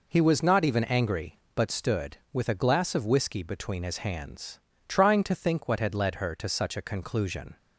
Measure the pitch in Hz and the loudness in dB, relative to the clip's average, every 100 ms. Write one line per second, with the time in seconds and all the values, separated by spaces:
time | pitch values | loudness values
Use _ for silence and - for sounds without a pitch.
0 | _ 170 160 147 165 196 160 113 113 123 | _ 4 6 4 4 4 4 0 0 0
1 | 113 90 78 _ _ - 113 - - 95 | 2 -2 -4 _ _ -2 -2 -2 -2 -2
2 | 71 - _ 131 120 98 127 151 180 160 | -4 -12 _ -4 -2 0 2 2 0 -4
3 | 107 135 - 101 85 95 - 92 87 - | 2 0 0 -6 -6 -8 -6 -4 -4 -4
4 | 107 85 71 - - - _ _ - - | -6 -6 -10 -14 -16 -18 _ _ -4 4
5 | 196 208 190 185 170 165 - 113 107 101 | 6 4 2 -2 0 -2 -2 -2 0 0
6 | 98 - 90 - 101 - 92 - - 98 | -2 -2 -6 -4 -6 -4 -4 -4 -6 -8
7 | - 117 98 76 73 - _ | -4 -2 -2 -4 -10 -18 _